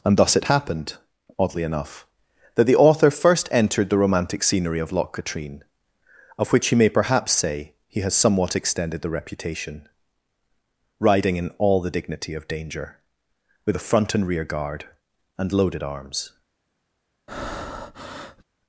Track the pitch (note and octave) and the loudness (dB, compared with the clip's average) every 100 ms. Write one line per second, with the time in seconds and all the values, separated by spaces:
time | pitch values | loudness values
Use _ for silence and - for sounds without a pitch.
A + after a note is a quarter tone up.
0 | - G2 - F#2+ - C#3+ - D#2+ D2+ - | 4 4 6 4 2 0 0 -8 -8 -14
1 | _ _ _ - F#2 F2 E2 D#2 - - | _ _ _ -4 -2 -2 -4 -4 -8 -14
2 | _ _ _ _ _ - A#2 B2 D3 D#3 | _ _ _ _ _ 2 4 8 8 8
3 | D3 - F3 F3 - B2+ G#2+ - G2 G2+ | 4 4 2 2 0 2 2 0 0 2
4 | G2 F#2 F2+ - - G2 E2+ E2 D#2+ F2+ | 4 2 0 -2 -2 0 -2 -4 -4 -4
5 | - - - E2 D2 D2 _ _ _ _ | -4 -8 -10 -10 -10 -14 _ _ _ _
6 | _ - _ - G#2+ B2 - A#2+ A2 A2 | _ -20 _ -6 2 2 4 4 4 4
7 | G#2 B2+ - - E2 D2 D2 _ _ G#2+ | 2 0 0 -2 -2 -6 -10 _ _ -6
8 | F#2+ - A#2 G2 F2+ F#2+ - - E2 D#2+ | -2 2 2 2 0 -2 -4 -4 -6 -6
9 | E2+ D#2+ - - E2+ D#2+ - D2+ D2+ _ | -6 -6 -8 -10 -8 -8 -10 -14 -18 _
10 | _ _ _ _ _ _ _ _ _ _ | _ _ _ _ _ _ _ _ _ _
11 | G#2+ G2 G2 F2 F2 - G#2 F#2+ F2 E2+ | 4 4 2 -2 -4 0 2 2 0 -6
12 | - D2+ - D#2 - D#2+ D#2+ D#2 D2 - | -6 -10 -8 -10 -8 -10 -8 -10 -10 -16
13 | _ _ _ _ _ _ - E2+ - A2 | _ _ _ _ _ _ -4 -4 0 0
14 | G#2 A2 F#2 E2+ D#2+ D2+ D2 D2+ - _ | 2 -2 0 -2 -4 -6 -6 -10 -14 _
15 | _ _ _ - F#2+ G2 F#2 D#2 D2 C#2 | _ _ _ -8 -2 0 0 -2 -8 -10
16 | C#2 - - _ _ _ _ _ _ _ | -10 -12 -12 _ _ _ _ _ _ _
17 | _ _ - - - - - - - - | _ _ -16 -12 -10 -12 -12 -14 -16 -18
18 | - - - _ _ _ | -18 -16 -18 _ _ _